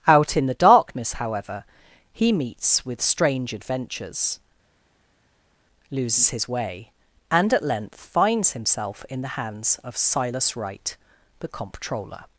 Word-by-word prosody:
Out 150 -2 +7
in 150 -4 +2
the 130 - -3
darkness, 180 - +6
however, 110 -4 -7 0.5
he 230 +1 +2
meets 135 - +1
with 125 -2 -9
strange 130 -4 +1
adventures, 130 +3 -5 1.5
loses 125 -2 +3
his 120 -2 -3
way, 115 -4 -6 0.4
and 175 +6 +4
at - - +2
length 105 -8 -5
finds 215 -2 +2
himself 105 -3 -2
in 130 -1 -7
the 135 - -8
hands 110 0 -1
of 125 - -12
Silas 125 0 +1
Wright, 100 -4 -7 0.4
the - - -8
Comptroller. - - -10
125 Hz, 125 wpm, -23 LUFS, 110-145 Hz, 1.5 s, Out